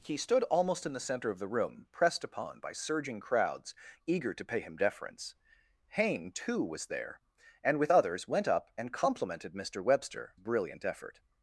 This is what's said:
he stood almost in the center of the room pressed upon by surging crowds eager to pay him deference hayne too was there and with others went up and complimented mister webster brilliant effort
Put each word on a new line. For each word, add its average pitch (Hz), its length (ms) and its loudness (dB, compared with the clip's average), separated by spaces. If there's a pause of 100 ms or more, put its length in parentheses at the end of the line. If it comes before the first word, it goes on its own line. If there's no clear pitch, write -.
he 151 140 -4
stood 240 280 4
almost 180 420 2
in 147 60 -2
the 131 60 -6
center 123 300 -2
of 98 80 -2
the 98 100 -4
room 95 440 0
pressed - 320 2
upon 82 360 -8
by - 120 -8
surging 139 480 -4
crowds 82 560 0 (320)
eager 151 260 0
to - 120 -8
pay 117 140 -2
him 82 160 -8
deference - 600 -2 (540)
hayne 131 420 0
too 220 320 -2
was 78 240 -6
there - 320 -6 (440)
and 147 160 4
with 151 140 4
others 98 360 4
went 190 200 0
up 85 300 2
and 120 160 -6
complimented 95 600 -2
mister 95 300 -6
webster 123 540 0
brilliant 92 480 -2
effort - 380 -6 (220)